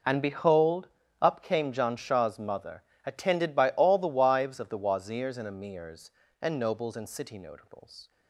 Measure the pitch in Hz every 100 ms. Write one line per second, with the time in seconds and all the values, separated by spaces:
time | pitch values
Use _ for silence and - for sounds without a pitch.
0 | - 139 143 143 170 156 160 175 185 _
1 | _ _ 160 - - 170 147 123 120 120
2 | - 131 113 98 104 98 85 82 _ _
3 | - - 196 175 165 139 131 - 170 196
4 | 180 131 131 131 135 131 107 107 98 95
5 | 95 113 131 123 107 98 101 95 85 80
6 | - _ _ _ 165 151 113 110 117 113
7 | 107 - 135 107 82 73 _ - - -
8 | - _